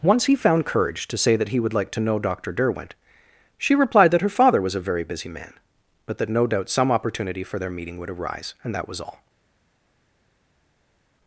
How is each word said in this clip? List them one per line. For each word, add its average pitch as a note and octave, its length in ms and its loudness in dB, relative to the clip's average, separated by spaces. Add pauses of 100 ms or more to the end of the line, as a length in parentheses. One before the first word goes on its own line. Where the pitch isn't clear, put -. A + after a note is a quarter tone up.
Once G#3 220 4
he C#4 100 4
found E3 300 2
courage F2 420 -2
to A2+ 100 -6
say A2+ 180 4
that G#2+ 140 -2
he A2 100 0
would A2 140 -2
like G2+ 180 -2
to - 80 -6
know A2 180 0
Doctor G2 340 -6
Derwent; F2 440 -2 (600)
she - 200 2
replied A3+ 340 6
that E3+ 120 2
her G3+ 80 -2
father B3 300 4
was F#2+ 140 -2
a G2 60 -4
very F2 240 -2
busy E2+ 260 -8
man, D#2+ 240 -14 (540)
but A2+ 100 -6
that A2 120 -4
no A#2 180 2
doubt G2+ 240 -2
some C3 200 2
opportunity G2 520 -2
for G2 160 -8
their F#2 100 -4
meeting F2 300 -8
would F2 100 -10
arise D#2+ 540 -8
and A#2 100 -6
that F2+ 140 -4
was F2+ 120 -12
all. - 240 -14 (2000)